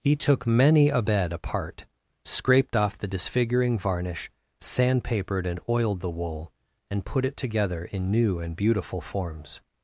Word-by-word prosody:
He 145 0 +4
took 140 -4 +1
many 145 +6 +6
a 125 -5 +1
bed 100 -5 0
apart, 85 - -6 0.4
scraped 130 -1 +3
off 105 -1 +1
the 105 - -6
disfiguring 120 +5 +1
varnish, 90 -3 -4 0.3
sandpapered 115 -7 +1
and 90 0 -4
oiled 115 -5 0
the 90 - -4
wool, 85 -1 -7 0.4
and 100 -1 -3
put 130 -2 -2
it 135 - -3
together 105 -9 -2
in 95 +1 -5
new 105 -5 +1
and 85 -1 -7
beautiful 100 -4 -1
forms. 80 -4 -7
105 Hz, 155 wpm, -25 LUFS, 90-125 Hz, 0.4 s, many